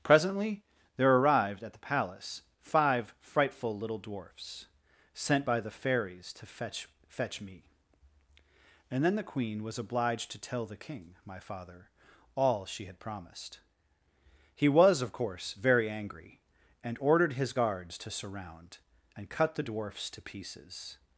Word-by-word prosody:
Presently 195 +7 +5 0.3
there 130 0 +7
arrived 125 -7 +4
at - - -11
the - - -22
palace - - -3 0.2
five 140 -8 +2
frightful 135 -6 0
little 110 +1 -5
dwarfs 100 -6 -12 0.5
sent 140 -2 +1
by 120 -1 +2
the 110 -1 -8
fairies 100 -9 -2
to - - -17
fetch - - -8 0.2
fetch - - -5
me; 95 -5 -15 1.2
and 130 +3 -1
then 180 +5 +3
the 210 - -5
queen 110 -6 -4
was 110 0 -7
obliged 120 -1 -2
to - - -9
tell 120 +2 -5
the 105 -1 -13
king, 95 - -14
my 95 -2 -14
father, 90 -3 -14 0.5
all 125 -7 +2
she 105 +3 -8
had 95 -1 -17
promised. 105 -6 -11 1.0
He 145 - +4
was, 170 +2 +8
of 125 - -4
course, 95 -9 -5
very 120 0 +4
angry, 105 -1 -10 0.4
and 120 0 -6
ordered 155 +3 +5
his 130 -1 -3
guards 95 -9 -1
to 110 - -11
surround 90 -5 -10 0.4
and 100 -1 -14
cut 160 0 +1
the 150 - -3
dwarfs 110 -5 -6
to - - -14
pieces. - - -12
115 Hz, 145 wpm, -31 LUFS, 100-135 Hz, 1.2 s, was